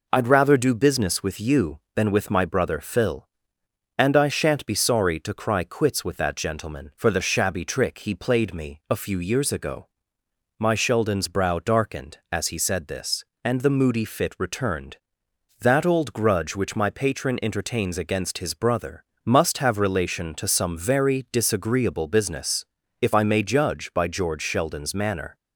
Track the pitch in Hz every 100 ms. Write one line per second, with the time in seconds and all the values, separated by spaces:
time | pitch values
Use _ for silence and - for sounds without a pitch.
0 | _ 127 120 139 139 139 131 113 143 131
1 | 92 - 98 - 110 143 82 73 _ -
2 | 107 101 - 95 90 92 82 78 - 123
3 | 104 67 _ _ _ _ _ _ _ -
4 | 135 143 143 - 156 147 - 104 - 117
5 | 92 80 - 98 - 98 85 - 151 -
6 | 92 - 76 73 85 78 80 73 71 _
7 | 117 92 - - 95 90 82 - 98 -
8 | - 98 - 120 107 85 73 69 _ 117
9 | - 95 87 123 143 92 78 65 - _
10 | _ _ _ _ _ _ 110 110 - 117
11 | 107 101 92 98 92 87 - 113 107 76
12 | 67 - _ 82 - 82 - 92 73 67
13 | - - - _ 120 127 139 135 131 113
14 | 110 - 87 - 92 - 120 76 67 -
15 | _ _ _ _ _ _ 120 135 175 170
16 | 135 - 110 92 78 95 95 110 101 -
17 | 139 135 135 123 110 101 - 120 95 87
18 | 82 95 90 - 85 - 117 117 69 76
19 | _ _ - 131 165 - 131 104 98 95
20 | 87 - 85 78 - - 90 82 90 139
21 | 135 135 127 120 - 101 107 127 110 80
22 | 78 107 101 73 - - - _ _ _
23 | 117 107 107 107 101 131 147 73 - -
24 | 87 85 85 78 - 101 80 76 73 98
25 | 104 87 - - _